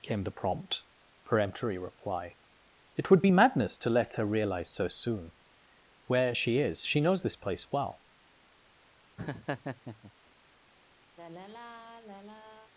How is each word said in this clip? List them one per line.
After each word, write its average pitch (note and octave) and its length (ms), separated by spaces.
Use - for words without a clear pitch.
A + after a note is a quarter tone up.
came G#2 220
the F#2+ 80
prompt, - 520
peremptory G#2 540
reply, F2+ 600
"it - 160
would F#3+ 100
be G3 140
madness F#3 460
to - 120
let A#2 240
her A2 140
realize G2+ 420
so - 180
soon F#2 440
where B2+ 300
she C3+ 260
is. G2 240
She - 160
knows F3+ 240
this - 140
place - 340
well." C#3 300